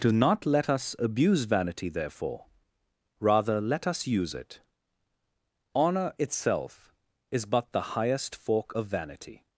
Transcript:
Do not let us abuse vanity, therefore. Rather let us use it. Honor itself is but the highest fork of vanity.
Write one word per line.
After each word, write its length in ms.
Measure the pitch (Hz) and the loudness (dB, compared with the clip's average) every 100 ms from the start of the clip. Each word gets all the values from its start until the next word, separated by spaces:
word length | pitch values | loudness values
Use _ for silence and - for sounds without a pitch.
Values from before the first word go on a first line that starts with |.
Do 100 | 120 | 4
not 360 | 110 135 208 156 | 4 4 2 2
let 200 | 147 143 | 0 2
us 280 | 135 - - | -2 -2 -4
abuse 460 | 117 110 175 180 | -2 2 4 4
vanity, 440 | 110 104 87 - 90 | 2 2 0 -4 -6
therefore. 580 | 80 76 - 76 60 - _ _ _ _ _ _ _ | -4 -6 -6 -8 -8 -14 _ _ _ _ _ _ _
Rather 420 | 104 107 107 107 | 4 4 4 0
let 240 | 107 156 | 0 -2
us 220 | 185 175 - | -2 -4 0
use 260 | 107 82 | 0 0
it. 260 | 71 - - _ _ _ _ _ _ _ _ _ _ _ | -6 -12 -20 _ _ _ _ _ _ _ _ _ _ _
Honor 380 | 131 165 185 185 - | 0 2 2 -4 -4
itself 760 | 135 - 120 87 65 - _ _ _ _ _ | -4 0 0 0 -2 -12 _ _ _ _ _
is 160 | 127 | -6
but 260 | 101 120 - | 0 -2 0
the 220 | 98 - | -4 -2
highest 420 | 117 117 135 - | -2 0 -2 -4
fork 400 | - - 110 - | -10 0 0 0
of 140 | 113 104 | -6 -2
vanity. 580 | 95 78 71 - 110 _ | -4 -6 -12 -16 -20 _